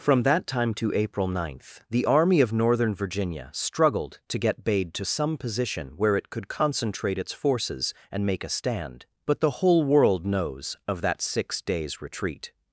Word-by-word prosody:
From 135 -4 +4
that 150 +6 +3
time 120 -3 0
to 110 -2 0
April 105 -2 0
ninth 85 -7 -6
the 120 +2 +1
Army 165 +3 +5
of 120 -5 +4
Northern 115 -1 +3
Virginia 95 -4 -4
struggled - - +1
to - - -2
get - - 0
bade 95 -6 0
to 100 - -4
some 150 - 0
position 110 - -4
where 105 0 +3
it - - -3
could 95 - -7
concentrate 110 -10 -1
its 95 - -4
forces 120 - -1 0.2
and 100 +1 -3
make 95 -2 -1
a - - -8
stand; 65 0 -4 0.2
but 145 - +1
the 150 -5 +1
whole 175 -3 +6
world 135 - +5
knows 95 -9 -3
of - - -3
that - - -1
six - - -1
days' 75 -4 -4
retreat. - - -7
110 Hz, 180 wpm, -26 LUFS, 95-135 Hz, 0.2 s, whole